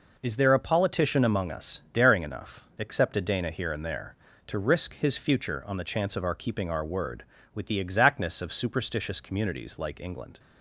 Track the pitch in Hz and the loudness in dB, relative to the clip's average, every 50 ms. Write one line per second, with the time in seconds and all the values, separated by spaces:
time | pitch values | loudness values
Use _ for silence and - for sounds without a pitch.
0 | _ _ _ _ - 123 107 120 139 131 135 131 - - 165 170 190 180 - - | _ _ _ _ -2 -2 2 4 6 6 6 6 4 4 4 4 4 2 2 2
1 | 151 - - 143 123 113 104 98 92 85 78 - - - - - - _ - 117 | 0 2 4 4 4 4 4 2 0 -2 -6 -4 -4 -4 -4 -4 -10 _ 2 6
2 | 123 131 110 90 80 73 64 50 - - - - - _ _ - 107 - - - | 6 6 6 6 0 -6 -8 -10 -12 -14 -18 -20 -20 _ _ -8 -6 -4 2 2
3 | 131 - - 104 90 98 101 92 87 80 80 - 90 82 76 76 78 82 76 55 | 2 2 2 -2 0 0 0 0 -2 -4 -4 -4 -4 -4 -4 -4 -4 -6 -6 -6
4 | 50 - - _ _ _ - _ _ - - 104 98 117 165 160 - - - - | -8 -12 -16 _ _ _ -20 _ _ -6 -6 -2 2 2 2 2 2 -2 -2 -2
5 | - 143 135 - - - 139 123 - - 78 67 - - 98 92 87 - - 110 | -2 0 0 -2 0 0 0 0 0 -4 -6 -6 -6 -6 -6 -6 -6 -4 -4 -2
6 | 101 98 - 98 90 90 85 - - 120 104 - 95 82 82 78 78 78 87 95 | -2 -2 -2 -2 -2 -4 -4 -4 -6 -6 -4 -4 -4 -2 -2 -4 -4 -4 -4 -4
7 | 80 64 60 - - _ _ - - _ _ 107 - - 110 98 95 90 92 104 | -4 -4 -8 -12 -16 _ _ -20 -20 _ _ -10 -6 -4 -4 -4 -2 0 4 6
8 | 120 143 143 - 95 85 - - 90 82 - - - 113 - 131 117 - - 110 | 6 6 6 2 -2 0 0 -2 -2 -2 -2 -2 -2 0 -2 -2 -2 0 -2 -2
9 | - - 98 - - - 95 98 110 98 78 64 55 57 - - 78 76 76 - | -4 -2 -6 -6 -6 -4 -2 -2 0 -2 -2 -4 -8 -12 -8 -6 -6 -6 -6 -8
10 | - 90 87 64 55 50 - - _ _ _ _ | -10 -10 -8 -10 -12 -14 -16 -20 _ _ _ _